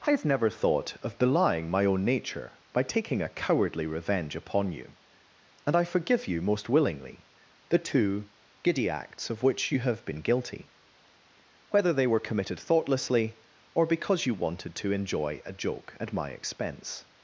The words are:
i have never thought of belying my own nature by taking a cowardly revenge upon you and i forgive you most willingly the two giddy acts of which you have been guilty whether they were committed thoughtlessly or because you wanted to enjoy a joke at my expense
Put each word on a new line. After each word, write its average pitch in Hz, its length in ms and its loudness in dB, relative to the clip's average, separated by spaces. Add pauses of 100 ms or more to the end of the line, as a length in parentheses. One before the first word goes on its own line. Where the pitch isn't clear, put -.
i 294 80 2
have 277 140 2
never 123 240 4
thought 78 540 0
of - 160 -8
belying 127 500 2
my 95 160 2
own 95 180 2
nature 110 540 -4 (160)
by 123 80 2
taking 131 400 -2
a 78 80 -4
cowardly 95 560 0
revenge 80 500 -2
upon 101 360 -2
you 64 240 -10 (720)
and 147 80 2
i 175 80 4
forgive 175 440 0
you 85 140 0
most 104 260 0
willingly 82 600 0 (420)
the 170 80 2
two 104 500 0 (360)
giddy 120 260 0
acts - 400 -8
of 110 140 -4
which 131 280 2
you 131 100 0
have 117 220 -2
been 78 200 -6
guilty - 480 -2 (960)
whether 185 240 4
they 131 140 4
were 113 200 4
committed 98 320 -2
thoughtlessly 131 840 0 (340)
or 165 120 4
because 165 380 0
you 123 100 2
wanted 85 420 -4
to 101 160 -2
enjoy 85 520 -2
a 90 80 -10
joke - 480 -6
at 110 140 -6
my 78 160 -4
expense - 720 -10 (200)